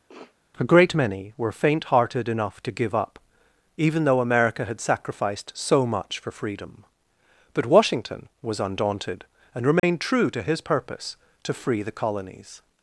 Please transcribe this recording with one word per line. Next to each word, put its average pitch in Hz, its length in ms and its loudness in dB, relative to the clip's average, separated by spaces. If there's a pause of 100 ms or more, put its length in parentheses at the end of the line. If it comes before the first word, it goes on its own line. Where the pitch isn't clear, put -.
(580)
A 131 60 -2
great 175 300 6
many 104 420 -2
were 110 160 -2
faint 156 340 0
hearted 120 440 2
enough 113 320 -4
to 120 100 -6
give 113 220 -4
up, 104 260 -4 (560)
even 160 300 0
though 131 160 4
America 120 420 2
had 113 160 -8
sacrificed - 760 -4
so 139 320 2
much 110 320 -4
for - 140 -10
freedom. 101 540 -10 (680)
But 143 140 -2
Washington 160 640 2 (120)
was 113 180 -4
undaunted 98 680 -2 (280)
and 123 120 -4
remained 170 340 2
true 226 300 0
to - 120 -6
his 156 200 -2
purpose - 560 -6 (260)
to 139 120 -6
free 113 280 -2
the 104 100 -8
colonies. 101 720 -6 (200)